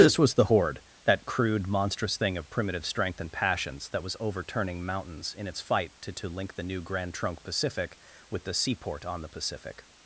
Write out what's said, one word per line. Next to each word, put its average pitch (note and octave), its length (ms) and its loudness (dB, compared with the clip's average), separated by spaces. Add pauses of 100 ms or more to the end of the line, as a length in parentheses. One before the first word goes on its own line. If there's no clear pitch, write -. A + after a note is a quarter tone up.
This D#3 160 6
was D3+ 160 8
the A2+ 120 6
Horde, F2 360 6 (220)
that G2 240 4
crude, G#2+ 400 2
monstrous G2 500 0
thing G2 180 2
of E2 140 -6
primitive F#2 380 -2
strength F#2 340 -2
and E2 100 -6
passions E2+ 580 -2
that F#2+ 120 -2
was F2+ 180 -8
overturning F#2+ 640 -2
mountains F2+ 520 -6
in - 100 -8
its F2 160 -8
fight G2 300 -2 (100)
to - 120 -8
to - 160 -6
link F#2 260 -6
the F2+ 80 -6
new F#2 180 -4
Grand F2+ 320 -4
Trunk F2+ 300 -4
Pacific - 560 -4 (320)
with G#2+ 120 -4
the F#2+ 100 -4
seaport E2+ 520 -2
on F2 160 -4
the D2+ 80 -10
Pacific. - 540 -8 (220)